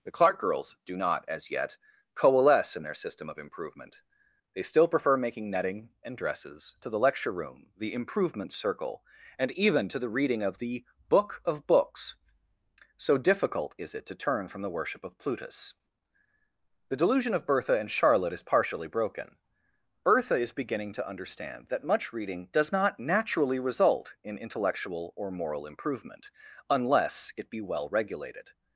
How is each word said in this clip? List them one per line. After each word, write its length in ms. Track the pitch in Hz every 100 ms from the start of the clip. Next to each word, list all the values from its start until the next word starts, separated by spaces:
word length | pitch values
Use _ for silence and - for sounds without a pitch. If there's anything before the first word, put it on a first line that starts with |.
The 80 | -
Clark 280 | - 170 -
girls 380 | 98 71 71 -
do 120 | - 92
not, 280 | 90 80 -
as 240 | 78 -
yet, 260 | 67 67 - _ _ _
coalesce 600 | - 139 131 139 127 -
in 80 | 87
their 120 | 76
system 340 | 73 - - 78
of 80 | 76
improvement. 640 | 73 - 78 - 62 - _ _ _ _ _
They 80 | -
still 240 | - 156 165
prefer 280 | 165 143
making 340 | 135 120 113 104
netting 420 | 95 92 104 113 _
and 140 | - 123
dresses, 580 | 85 69 71 76 - _
to 80 | 127
the 100 | 107
lecture 320 | 131 - 127
room, 400 | 90 73 65 - _
the 160 | 107
improvement 580 | 120 117 214 175 107 95
circle, 520 | - 104 90 65 53 _ - - -
and 140 | 131
even 360 | - 208 147 98
to 100 | 135
the 100 | 120
reading 320 | 117 139 113
of 160 | 101 -
the 280 | 120 123 _ _ _
"Book 320 | 180 202 -
of 220 | - 151 -
books." 480 | 151 - - - - _ _ _ _ _ _ _ _
So 220 | - 139
difficult 560 | 143 196 131 90 73 -
is 160 | 85
it 140 | 76 -
to 80 |
turn 320 | 95 - 123 92
from 160 | 101
the 80 | 98
worship 320 | 82 76 -
of 160 | 95 _
Plutus! 560 | 143 120 - - - - _ _ _ _ _ _ _ _ _ _ _
The 80 | 131
delusion 380 | 175 269 240
of 100 | 185
Bertha 340 | - 135 - 120
and 100 | 107
Charlotte 440 | - 160 110 90
is 100 | 87
partially 440 | - 127 107 82 80
broken. 500 | 113 107 - - _ _ _ _ _ _ _
Bertha 320 | 175 247 240
is 160 | 147 120
beginning 420 | - 117 107 104
to 140 | 98 98
understand 600 | 95 92 - 76 60 64
that 140 | 123
much 280 | 147 208 -
reading 360 | 117 98 90 90
does 200 | 151 151
not 280 | 196 196 -
naturally 600 | 123 196 220 - 135 131
result 560 | 127 120 180 90 - -
in 160 | 104 104
intellectual 720 | 110 113 98 - 107 85 85
or 140 | - 98
moral 380 | 90 80 73 76
improvement, 640 | 78 156 127 - - - _ - - _
unless 600 | 139 123 135 78 - - -
it 140 | -
be 100 | 113
well 260 | 95 80 76
regulated. 680 | 101 101 82 67 - - _ _